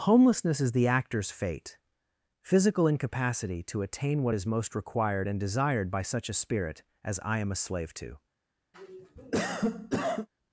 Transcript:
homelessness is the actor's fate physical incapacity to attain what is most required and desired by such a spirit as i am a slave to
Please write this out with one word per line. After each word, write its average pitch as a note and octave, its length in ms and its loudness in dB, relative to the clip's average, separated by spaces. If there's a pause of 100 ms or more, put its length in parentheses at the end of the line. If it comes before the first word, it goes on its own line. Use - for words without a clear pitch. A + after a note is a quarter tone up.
homelessness G#3+ 540 6
is C3 120 2
the A#2+ 160 4
actor's B2 420 0
fate - 480 -6 (640)
physical F#3+ 460 4
incapacity B2 720 -2
to G2+ 220 -4
attain C#3+ 400 -2
what A#2 120 2
is F#2+ 140 -2
most A2 260 -2
required G#2 540 0
and G2+ 140 -2
desired G#2 500 0
by F#2+ 140 -2
such - 260 -4
a G#2 80 -4
spirit F#2 460 -4 (200)
as G2 200 -4
i A2 160 -2
am G2+ 100 -2
a F#2+ 60 -4
slave E2+ 400 -6
to B1 240 -12 (2250)